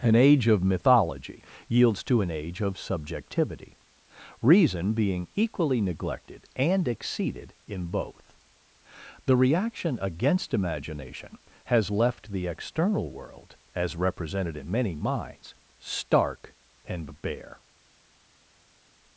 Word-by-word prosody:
An 115 -2 +5
age 130 0 +7
of 105 -5 +5
mythology 95 - +2 0.2
yields 120 -3 +4
to 120 -4 +3
an 90 -4 -2
age 80 +3 -6
of 100 -2 -1
subjectivity; 85 -5 -5 0.6
reason 115 - +5
being 95 -5 -1
equally 175 - +1
neglected 90 -6 -5
and 175 +7 +2
exceeded 120 -3 -4
in 95 -4 -6
both. 85 - -6 0.9
The 130 - +6
reaction 160 - +1
against 120 - 0
imagination 80 - -5 0.3
has 110 -5 +2
left 115 0 0
the 90 -2 -3
external 105 - -2
world, - - -16 0.2
as 90 -1 -2
represented 90 -1 -2
in 75 +4 -9
many 110 -7 0
minds, 75 - -5 0.2
stark - - -1 0.3
and 80 -5 -9
bare. - - -8
100 Hz, 110 wpm, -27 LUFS, 90-125 Hz, 0.9 s, age